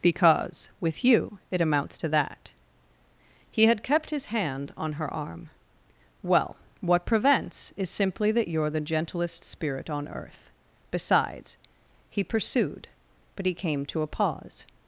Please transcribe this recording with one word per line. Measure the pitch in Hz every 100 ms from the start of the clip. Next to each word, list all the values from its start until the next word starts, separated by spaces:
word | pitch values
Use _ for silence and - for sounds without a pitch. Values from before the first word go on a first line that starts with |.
"Because | 185 - 170 151 - - - _
with | 165 -
you | 247 220 - 202 _
it | 180
amounts | 160 147 143 -
to | 156
that?" | 151 - - - _ _ _ _ _ _ _ _ _ _
He | - 220
had | 220
kept | - 302 -
his | 302 -
hand | 226 160 135 143 -
on | 156
her | 151 156
arm. | - 151 165 165 _ _ _ _ _ _ _
"Well, | 175 175 71 - - _
what | 170 175
prevents | - 220 247 220 170 - - -
is | 185
simply | - 196 - 208
that | 220 -
you're | 160 151
the | 151
gentlest | 151 156 165 170 170 -
spirit | - - 151 135 151
on | 147 147
earth. | - - - - _ _ _ _
Besides" | 175 - 170 - - - - - _ _ _ _
he | -
pursued; | - 220 - 262 156 - - _ _ _ _
but | - 180
he |
came | 180 170 143 143
to | 165
a | 156
pause. | - 190 - 190 - - _